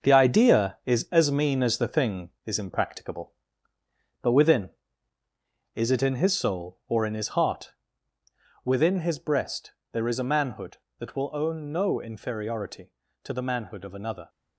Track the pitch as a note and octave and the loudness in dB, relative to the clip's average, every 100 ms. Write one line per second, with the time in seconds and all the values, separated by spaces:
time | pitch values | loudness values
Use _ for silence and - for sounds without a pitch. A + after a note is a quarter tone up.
0 | C#3 C3+ C3 D#3+ B3 B2 G2 - - A#2+ | 8 6 6 6 6 6 2 -4 0 0
1 | - F3 C#3+ C#3+ D3+ C3+ B2 - A#2 - | 2 2 4 2 0 2 0 0 0 0
2 | A#2+ F#2 F2 _ - G#2 G2 - G2 - | 0 -4 -10 _ -8 -6 -4 -4 -4 -6
3 | - E2+ E2+ _ _ _ _ _ _ _ | -12 -10 -12 _ _ _ _ _ _ _
4 | _ _ B2 B2+ D3+ C3+ F#2 _ _ _ | _ _ 2 4 4 2 0 _ _ _
5 | _ _ _ _ _ _ _ - A#2 B2+ | _ _ _ _ _ _ _ -4 0 2
6 | C3+ B2+ F#3+ - A2+ F#2 F2 _ _ A#2 | 0 0 0 0 -2 -4 -8 _ _ 0
7 | A2 A2 G#2 - D3 F2+ - _ _ _ | 0 -2 -2 0 0 -2 -12 _ _ _
8 | _ _ _ _ _ _ B2+ C3 E3 F#3+ | _ _ _ _ _ _ -2 2 2 2
9 | E3 D3 - C#3+ - - - _ _ A#2 | -2 -4 -2 -2 -2 -10 -12 _ _ -4
10 | A#2 A#2 B2+ D3+ C#3 G#2 F2+ - _ _ | -2 -2 0 0 -2 -6 -12 -14 _ _
11 | - - C#3 D3+ D#3+ D#3+ D3 D#3 G3+ B2+ | -10 -6 -6 -4 -4 -4 -6 -2 -2 -2
12 | A2 A2 - A2+ G#2+ A2+ G2+ - F#2 _ | -6 -8 -8 -6 -4 -4 -6 -10 -20 _
13 | _ _ - B2+ B2+ B2 G#2 G2+ F#2+ G2 | _ _ -8 -6 -4 -6 -6 -12 -12 -8
14 | A2 G#2+ E2 _ _ | -8 -8 -12 _ _